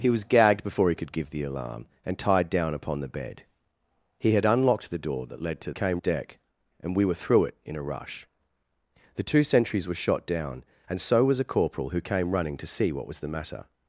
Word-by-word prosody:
He 125 - +3
was 115 -3 +1
gagged 105 -2 +6
before 100 -3 +2
he 85 - +1
could - - -9
give 80 -3 -5
the 75 -1 -6
alarm, 65 -3 -7 0.2
and 90 0 -5
tied 95 -4 +2
down 80 -4 0
upon 75 0 -5
the 70 - -6
bed. 60 - -10 0.7
He 110 - +2
had 110 -1 +3
unlocked 120 +1 +3
the 85 -3 -7
door 65 -4 -4
that 80 - -13
led 80 -3 -5
to - - -6
came 90 -3 -2
deck, 90 - -3 0.4
and 90 +2 -6
we 100 - +4
were 90 -3 0
through - - +4
it - - -6
in 75 - -9
a 75 - -7
rush. 70 -1 -8 0.9
The - - -4
two 150 -1 +4
sentries 110 - +2
were 90 - -3
shot - - 0
down, 75 -7 -5 0.3
and 90 0 -2
so 115 +6 +6
was 135 -1 +3
a 130 - -5
corporal 65 0 -1
who 85 - -2
came 90 0 -2
running 85 -6 -1
to - - -10
see - - +1
what - - -8
was - - -9
the - - -8
matter. 80 0 -7
90 Hz, 230 wpm, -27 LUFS, 75-105 Hz, 0.9 s, gagged